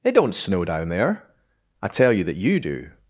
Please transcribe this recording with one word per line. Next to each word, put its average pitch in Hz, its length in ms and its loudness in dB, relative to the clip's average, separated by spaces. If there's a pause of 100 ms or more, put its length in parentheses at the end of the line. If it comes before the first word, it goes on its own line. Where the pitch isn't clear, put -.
It 247 100 0
don't 156 200 4
snow 90 320 0
down 82 240 -4
there. 117 360 -2 (580)
I 101 60 -6
tell 127 240 4
you 101 120 2
that 78 120 -4
you 143 240 0
do. 69 320 -8 (200)